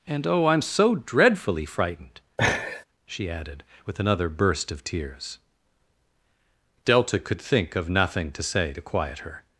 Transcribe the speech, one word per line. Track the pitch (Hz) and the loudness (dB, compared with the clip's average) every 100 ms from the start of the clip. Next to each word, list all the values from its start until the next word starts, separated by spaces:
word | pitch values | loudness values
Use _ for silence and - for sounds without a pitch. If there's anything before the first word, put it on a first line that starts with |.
| - | -6
''And, | 147 | -4
oh, | 156 175 160 | 0 2 4
I'm | 160 | 2
so | - - 220 | 2 2 4
dreadfully | 220 - 120 233 196 - 82 | 2 0 4 4 4 -2 -4
frightened," | 76 - 87 85 - - _ - - - - - - _ _ | -4 -2 -2 -4 -16 -20 _ -2 0 0 -6 -12 -18 _ _
she | - 92 | -8 -6
added, | 82 76 73 - - | -6 -10 -14 -20 -14
with | - 101 | -10 0
another | 101 95 87 | 2 2 0
burst | 78 98 82 - | 2 2 2 -4
of | 78 | -8
tears. | - 90 71 67 - - _ _ _ _ _ _ _ _ _ _ _ _ _ _ | -6 -6 -6 -12 -16 -16 _ _ _ _ _ _ _ _ _ _ _ _ _ _
Delta | - 120 120 101 | 4 4 4 -2
could | - 92 | -2 -6
think | - 127 85 | 0 0 2
of | 92 87 | -4 0
nothing | 95 90 98 78 | 2 2 0 -6
to | - | -6
say | 78 101 78 | -4 -2 -2
to | 69 | -6
quiet | - 95 73 71 | -4 -4 -4 -8
her. | 80 78 _ | -14 -16 _